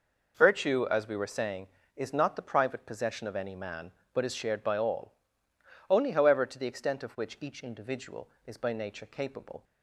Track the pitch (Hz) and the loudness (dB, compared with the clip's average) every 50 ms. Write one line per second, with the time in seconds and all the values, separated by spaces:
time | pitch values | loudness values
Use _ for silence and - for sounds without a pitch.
0 | _ _ _ _ _ _ _ - 160 190 202 - - 151 135 127 120 - 110 110 | _ _ _ _ _ _ _ 6 6 6 8 4 0 2 2 2 2 2 2 0
1 | 110 113 110 101 101 - - - 113 104 98 92 95 - _ _ _ _ _ - | 0 -2 -4 -4 -4 -4 -2 -4 -2 -2 -4 -8 -10 -14 _ _ _ _ _ -8
2 | 135 120 - 143 160 202 - - - - - 147 131 127 - 120 _ - 117 104 | -6 -4 2 2 2 2 0 -6 -10 0 2 2 2 2 -2 -8 _ -12 -6 -2
3 | 120 113 - - 113 104 98 98 95 98 95 92 95 90 82 82 82 90 _ _ | -2 -2 -2 -4 -8 -4 -4 -4 -6 -4 -8 -8 -6 -6 -6 -6 -8 -10 _ _
4 | _ _ _ 131 123 123 - - - 113 107 104 - 110 104 104 113 113 92 - | _ _ _ -2 -2 -2 -6 -4 -2 -2 -2 0 0 0 0 2 0 0 -2 -4
5 | - - _ _ _ _ _ _ _ _ _ _ _ - - - - _ 190 220 | -8 -14 _ _ _ _ _ _ _ _ _ _ _ -20 -20 -20 2 _ 4 4
6 | 285 277 175 156 147 147 139 131 127 120 - 127 131 123 - - - 143 135 131 | 4 2 4 6 8 8 8 6 2 -2 -2 -6 -6 -6 -6 -2 -2 -2 -2 -2
7 | 127 117 - - 110 104 - _ - 139 - - - 123 113 110 101 120 135 120 | -8 -8 -4 -4 -4 -4 -6 _ -12 -12 -10 -10 -12 -10 -10 -10 -6 -8 -6 -8
8 | - - - - - _ _ _ _ - 110 - - 120 113 110 107 104 - - | -8 -12 -12 -12 -12 _ _ _ _ -16 -10 -4 -2 -2 -2 -2 -6 -8 -8 -12
9 | 107 - - - 139 135 139 - - - - - _ _ _ _ | -16 -12 -6 -6 -6 -4 -6 -12 -14 -12 -16 -16 _ _ _ _